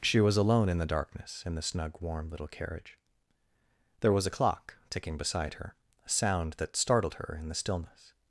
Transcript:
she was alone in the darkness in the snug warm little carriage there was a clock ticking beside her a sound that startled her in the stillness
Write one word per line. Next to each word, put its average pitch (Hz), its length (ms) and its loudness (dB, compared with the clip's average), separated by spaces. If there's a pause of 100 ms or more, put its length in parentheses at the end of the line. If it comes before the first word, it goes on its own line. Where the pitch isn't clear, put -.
she - 160 4
was 104 160 6
alone 107 320 4
in 87 120 2
the 82 80 0
darkness - 580 -4
in 85 80 -4
the 80 80 -4
snug 78 400 -6
warm 80 280 -6
little 80 180 -8
carriage - 500 -10 (1000)
there 107 120 4
was 98 140 4
a 95 60 0
clock - 460 0 (120)
ticking 78 260 -6
beside 78 400 -4
her - 200 -12 (280)
a - 60 -18
sound 90 440 2
that - 220 -6
startled 110 400 2
her - 240 -8
in 78 100 -8
the 78 60 -8
stillness - 580 -6 (160)